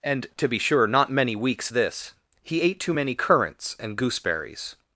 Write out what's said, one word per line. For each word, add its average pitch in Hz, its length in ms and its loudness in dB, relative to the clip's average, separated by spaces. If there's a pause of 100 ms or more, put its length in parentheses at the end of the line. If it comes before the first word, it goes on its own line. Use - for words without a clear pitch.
And, 139 240 0 (100)
to 143 100 2
be 120 100 0
sure, 120 300 4
not 131 240 2
many 127 240 2
weeks 120 340 -2
this, 113 460 -2 (280)
He 165 200 -2
ate 180 200 2
too 175 140 -2
many 143 220 0
currants - 640 0
and 107 180 -8
gooseberries. 82 800 -4 (200)